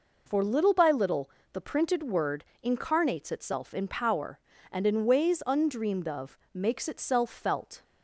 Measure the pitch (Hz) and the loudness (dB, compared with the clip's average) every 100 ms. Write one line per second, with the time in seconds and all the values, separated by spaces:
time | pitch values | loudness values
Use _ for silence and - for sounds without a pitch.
0 | _ _ _ 202 202 262 381 392 330 277 | _ _ _ -2 2 2 4 6 6 6
1 | 190 151 139 _ _ 190 - 285 330 349 | 2 0 -4 _ _ -12 -4 -2 0 0
2 | 285 185 147 147 - _ 240 247 - 320 | 0 0 0 -4 -10 _ -2 -2 0 0
3 | 320 165 - - - 131 - - 196 - | 2 -2 -6 -8 -4 -6 -4 -6 -6 -4
4 | 233 175 - - _ - - 185 202 214 | -2 -2 -4 -12 _ -20 -10 -2 0 2
5 | 220 262 330 349 - 285 311 247 220 190 | 4 4 4 0 0 0 0 0 -2 -2
6 | 165 143 135 - _ 185 196 240 - - | -4 -6 -10 -16 _ -2 -2 -2 -8 -8
7 | - 247 240 - 196 143 - - _ _ | -2 -2 -2 -4 -2 -2 -4 -20 _ _